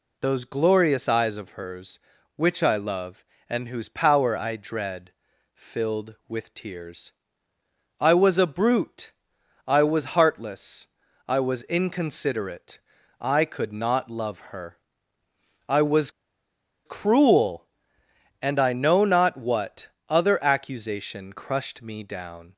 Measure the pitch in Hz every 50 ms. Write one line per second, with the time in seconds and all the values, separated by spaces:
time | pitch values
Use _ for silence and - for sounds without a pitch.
0 | _ _ _ _ - 135 135 127 123 _ - 139 151 180 190 190 175 156 139 127
1 | - - 120 117 117 113 104 104 95 - - - 98 92 92 92 92 - - -
2 | _ _ _ _ _ _ _ - 156 175 170 - 165 135 110 104 101 104 98 92
3 | 90 90 92 _ _ _ _ _ _ _ 117 120 123 117 123 120 107 - _ -
4 | - 156 147 143 135 120 110 82 101 113 113 107 98 - 113 110 101 98 92 90
5 | 90 - _ _ _ _ _ _ _ _ _ _ - - - 117 113 110 110 107
6 | 107 110 110 _ _ _ 113 113 - - _ - - 107 92 87 85 85 87 -
7 | - - _ _ _ _ _ _ _ _ _ _ _ _ _ _ _ _ _ _
8 | 139 160 170 180 196 196 175 185 185 160 139 170 202 240 247 220 151 _ _ -
9 | - - _ _ _ _ _ _ _ _ _ _ _ - 135 147 151 151 156 160
10 | 139 131 - 175 160 160 - - 113 107 98 - - - - - - _ _ _
11 | _ _ _ _ _ - 131 135 131 127 131 120 - - 170 175 185 180 - 180
12 | 165 156 - - - 139 123 110 101 95 87 - _ - - _ _ _ _ _
13 | _ _ _ _ - 127 139 151 165 160 - - 117 104 104 107 113 117 123 131
14 | 127 - 117 113 110 107 98 - - - - 95 87 85 _ _ _ _ _ _
15 | _ _ _ _ _ _ _ _ _ _ _ _ _ - 135 147 151 147 147 156
16 | 147 - _ _ _ _ _ _ _ _ _ _ _ _ _ _ _ _ - -
17 | - 202 226 269 294 254 190 143 113 98 85 - _ _ _ _ _ _ _ _
18 | _ _ _ _ _ _ _ _ - 139 143 139 135 127 123 123 135 151 175 190
19 | 214 202 185 175 180 175 - - 117 120 120 110 101 - _ - - - _ _
20 | _ _ 156 170 170 202 202 - - 143 139 135 - - 135 117 104 110 104 101
21 | - - - 104 95 95 98 - - - 135 135 - - - - 120 110 110 107
22 | 107 104 104 92 90 87 85 85 85 87 98